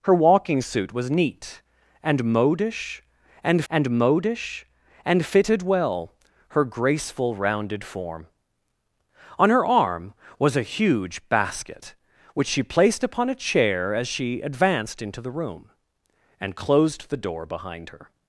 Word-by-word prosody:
Her 190 - +6
walking 170 -3 +5
suit 100 -4 -4
was 125 +2 -4
neat 170 +2 -1 0.4
and 150 -4 +1
modish 150 - 0 0.4
and 170 -1 +3
and 155 -4 +1
modish 165 - 0 0.4
and 175 -1 +3
fitted 200 +4 +3
well 175 - -1 0.4
her 150 - +2
graceful, 125 0 -2
rounded 105 +1 -3
form. 85 -4 -10 1.1
On 195 +4 +6
her 250 -1 +5
arm 100 - +1 0.2
was 145 0 +2
a 125 - -2
huge 105 - 0
basket, - - -2 0.4
which 140 - -1
she 135 - 0
placed 200 - +3
upon 245 0 -1
a 265 - -2
chair 100 - +1
as 120 +3 -2
she 125 -1 -4
advanced 145 - 0
into 105 +2 -9
the 125 +1 -9
room 165 -1 -8 0.7
and 95 -1 -7
closed 150 +1 +2
the 145 - -6
door 80 0 -6
behind 85 0 -10
her. - - -22
140 Hz, 140 wpm, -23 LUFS, 105-175 Hz, 1.1 s, Her